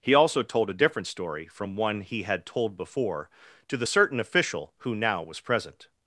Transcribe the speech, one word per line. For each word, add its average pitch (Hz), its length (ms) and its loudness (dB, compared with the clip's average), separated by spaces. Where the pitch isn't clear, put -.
He 127 140 2
also 147 260 6
told 113 280 0
a 98 40 -6
different 117 340 2
story 80 400 -8
from 98 280 -10
one 107 260 -2
he 101 220 -6
had 92 220 -2
told 110 300 -4
before 90 540 -6
to 135 100 -4
the 120 100 -2
certain 160 340 2
official 117 580 0
who 117 180 -4
now 107 260 0
was 80 200 -12
present. - 480 -2